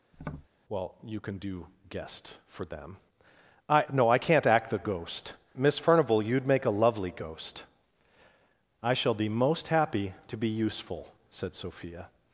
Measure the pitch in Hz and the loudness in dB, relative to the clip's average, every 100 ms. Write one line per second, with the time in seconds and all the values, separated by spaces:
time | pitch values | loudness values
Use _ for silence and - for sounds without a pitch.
0 | _ _ - 76 _ _ _ 101 90 - | _ _ -12 -12 _ _ _ -8 -8 -12
1 | 113 110 - 101 101 92 80 _ - 95 | -10 -8 -8 -8 -8 -10 -12 _ -12 -10
2 | 78 - - - _ - 87 78 73 92 | -10 -12 -14 -20 _ -12 -10 -10 -14 -18
3 | _ _ _ _ _ _ - 151 - 139 | _ _ _ _ _ _ 2 2 2 4
4 | 117 127 - 156 123 113 - 107 104 90 | 4 4 4 4 6 4 4 -4 -4 -6
5 | 85 - - - _ - 139 - - 165 | -6 -10 -12 -18 _ 0 0 2 4 4
6 | 127 110 107 131 127 135 127 104 117 107 | 6 2 2 0 2 2 2 4 4 4
7 | 92 - 80 80 - - - _ _ _ | -6 -6 -12 -10 -12 -14 -18 _ _ _
8 | _ _ _ _ _ _ _ _ 117 127 | _ _ _ _ _ _ _ _ -2 2
9 | 131 107 107 110 131 165 - 160 151 104 | 2 0 0 2 2 0 0 0 2 -2
10 | 98 - - 110 113 110 110 - - 85 | -4 -8 -14 -4 -4 0 -2 -2 -10 -12
11 | - _ _ - 92 - 90 - 85 85 | -12 _ _ -10 -10 -8 -12 -12 -14 -14
12 | - _ _ | -18 _ _